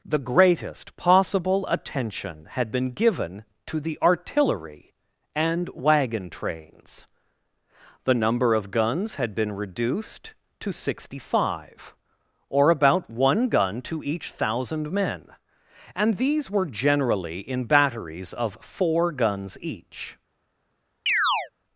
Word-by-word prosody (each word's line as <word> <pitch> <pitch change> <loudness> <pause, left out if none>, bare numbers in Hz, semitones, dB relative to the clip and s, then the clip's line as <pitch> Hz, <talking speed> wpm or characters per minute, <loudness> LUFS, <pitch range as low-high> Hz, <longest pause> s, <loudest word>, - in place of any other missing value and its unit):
The 150 - 0
greatest 170 +7 +2
possible 190 +1 +3
attention 100 - -4
had 125 -4 -2
been 130 +1 -1
given 125 - 0 0.2
to 155 - -3
the 155 0 -5
artillery 170 - +1 0.4
and 165 +3 0
wagon 125 - +1
trains. 80 -1 -9 1.0
The 130 - +4
number 115 +1 +2
of 100 -3 -3
guns 120 - 0
had 120 -7 -3
been 110 0 -1
reduced 120 - -5 0.3
to - - -4
sixty - - -6
five, - - -3 0.6
or 140 +3 +5
about 145 0 +3
one 135 - +3
gun 110 - +1
to 155 +5 -5
each 150 +4 -4
thousand 130 +7 -3
men, 200 +1 -2 0.7
and 215 -1 +1
these 285 +3 0
were 195 -1 +1
generally 120 - 0
in 125 +4 -4
batteries 115 - +2
of 110 -4 -4
four 170 -1 0
guns 100 - -2
each. - - -9
135 Hz, 115 wpm, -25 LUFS, 110-175 Hz, 1.0 s, or